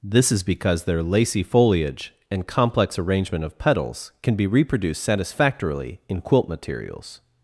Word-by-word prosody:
This 120 +6 +4
is 105 -5 +2
because 90 -2 -1
their 85 -2 -1
lacy 100 +3 +1
foliage 90 - +2 0.2
and 95 -2 -4
complex 120 -6 +1
arrangement 95 -2 -1
of 80 - -10
petals - - -1
can 120 - +1
be 105 -1 0
reproduced 100 - +1
satisfactorily 100 - -1
in 95 -3 -5
quilt - - +3
materials. - - -10
95 Hz, 145 wpm, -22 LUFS, 90-115 Hz, 0.2 s, This